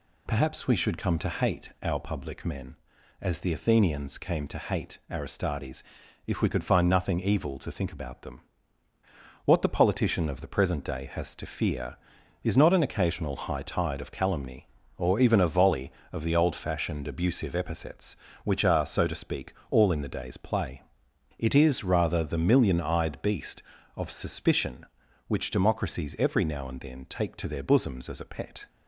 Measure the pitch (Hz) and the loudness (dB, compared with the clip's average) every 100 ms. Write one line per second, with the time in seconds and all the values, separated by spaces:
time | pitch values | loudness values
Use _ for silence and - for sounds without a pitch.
0 | _ _ - 110 156 - - 107 - 87 | _ _ -2 2 2 0 0 2 0 0
1 | 95 82 87 - 120 82 - - 85 73 | 0 0 -2 0 -2 -2 -10 -6 -2 -2
2 | - 76 71 80 87 69 65 69 _ _ | -4 -6 -6 -6 -6 -6 -10 -18 _ _
3 | _ _ 95 85 95 80 - 113 95 73 | _ _ -4 -2 -2 0 4 4 4 2
4 | 71 - - 82 71 73 - 90 71 - | -6 -8 -4 -4 -2 -8 -4 -4 -4 -16
5 | _ 85 71 - 82 71 67 62 - - | _ -6 -6 -4 -4 -4 -8 -12 -18 -20
6 | - _ - 107 98 92 - 92 87 92 | -20 _ -6 0 0 0 4 4 6 4
7 | 92 90 95 104 76 67 - - 95 69 | 2 0 2 0 -2 -6 -10 -6 -6 -6
8 | 64 62 67 62 _ _ _ _ _ _ | -10 -10 -14 -16 _ _ _ _ _ _
9 | _ - - - - 170 - - 113 - | _ -20 -20 -4 4 4 4 4 4 4
10 | 101 - 80 67 - - 92 80 73 65 | 0 0 -2 -4 -4 2 2 2 -2 -8
11 | 67 - 73 - - - 107 65 62 - | -6 -8 -8 -8 -12 -2 0 0 -6 -12
12 | _ - _ _ 120 101 160 185 143 - | _ -20 _ _ 0 4 6 4 0 2
13 | 87 - 78 67 - 69 - - 85 69 | 0 0 -4 -4 -4 -6 -4 -2 -2 -4
14 | 67 - 95 82 64 64 - _ _ - | -8 -2 -2 -2 -6 -12 -18 _ _ -2
15 | 87 104 123 107 87 82 95 71 69 - | 0 4 6 6 4 4 4 2 -6 -14
16 | - 85 80 82 87 82 82 78 - 76 | -10 -6 0 2 2 0 -6 -4 -4 -6
17 | 73 67 87 - 71 82 90 80 - - | -6 -2 -2 0 -4 -4 -4 -8 -10 -10
18 | - - - - - 98 98 80 73 - | -10 -10 -16 -8 -2 2 4 4 2 2
19 | 85 80 - 71 - - _ 123 101 78 | 0 -2 -6 -8 -8 -20 _ 4 4 2
20 | 69 67 64 - - 101 73 69 _ _ | -4 -8 -8 -12 -4 -4 -4 -10 _ _
21 | _ _ _ - 113 143 156 127 92 90 | _ _ _ -2 2 4 4 2 2 2
22 | 85 82 78 82 82 131 110 85 78 85 | 4 2 0 2 4 6 6 4 2 0
23 | 82 73 104 101 - - - - _ - | 0 -2 -2 -2 -6 -12 -16 -20 _ -8
24 | 92 - 85 - - 156 78 65 78 _ | -6 -4 -4 0 0 0 -2 -8 -20 _
25 | _ _ _ 107 - 104 98 110 98 - | _ _ _ 0 2 2 2 2 -2 -2
26 | 76 - 139 - 82 73 67 65 67 65 | -4 0 0 2 0 -2 -6 -8 -10 -12
27 | 64 - 107 - - 73 67 139 - 64 | -12 -6 -6 -4 -6 -6 2 2 2 -6
28 | 65 67 - - - - - _ | -8 -10 -10 -10 -10 -12 -18 _